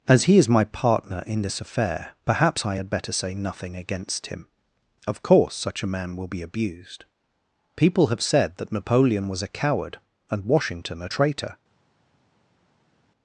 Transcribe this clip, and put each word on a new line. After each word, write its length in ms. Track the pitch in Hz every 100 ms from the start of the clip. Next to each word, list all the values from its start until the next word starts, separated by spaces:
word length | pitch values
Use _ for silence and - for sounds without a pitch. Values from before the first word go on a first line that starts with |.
| -
"As 160 | 131
he 140 | - 196
is 120 | 113
my 140 | 117
partner 600 | 104 - 123 110 - 90 -
in 140 | 110
this 200 | 98 -
affair 520 | - - 104 82 - _
perhaps 400 | - 113 160 -
I 100 | 110
had 180 | 98 95
better 220 | 92 -
say 220 | 90 92
nothing 400 | 98 98 - 92
against 520 | 90 87 92 95 - -
him." 200 | 92 - _ _ _ _ _ -
"Of 160 | 110
course 320 | - 180 104
such 280 | - - -
a 100 | 98
man 220 | 92 90
will 140 | 90 92
be 160 | 90
abused. 640 | 82 113 107 85 92 - - _ _ _ _ _ _ -
People 300 | 165 185 135
have 120 | 110
said 360 | - 147 90 -
that 160 | 98
Napoleon 540 | 107 - 120 135 104 98
was 140 | 92
a 60 | 98
coward, 520 | - 147 120 80 - _ _ _
and 160 | 104
Washington 560 | 98 147 - 87 - 82
a 80 | 87
traitor. 520 | - 147 143 - - _ _ _ _ _ _ _ _ _ _ _ _ _ _ _ _